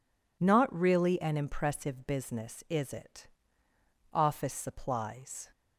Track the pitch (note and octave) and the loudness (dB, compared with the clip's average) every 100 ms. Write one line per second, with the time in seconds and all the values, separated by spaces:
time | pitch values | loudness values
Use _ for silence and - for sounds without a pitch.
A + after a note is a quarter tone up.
0 | _ _ _ _ F3+ A3 C4+ E3+ F3+ F3+ | _ _ _ _ 4 6 4 2 4 4
1 | F3 F3+ D#3+ D3+ C#3+ - D3+ C#3 D3 C3 | 4 2 0 0 -2 0 -2 -2 -6 -6
2 | C3 C#3 - A#2 A2+ - - D#3+ C3+ G#2+ | -4 -4 -4 -8 -8 -14 -4 -4 -4 -10
3 | - - - _ _ _ _ _ _ _ | -14 -20 -20 _ _ _ _ _ _ _
4 | _ D#3+ D3+ - C#3 - - - - A#2+ | _ 2 2 2 -6 -6 -10 -8 -4 -2
5 | G#2+ A#2 C3+ - - _ _ | -4 -10 -14 -16 -16 _ _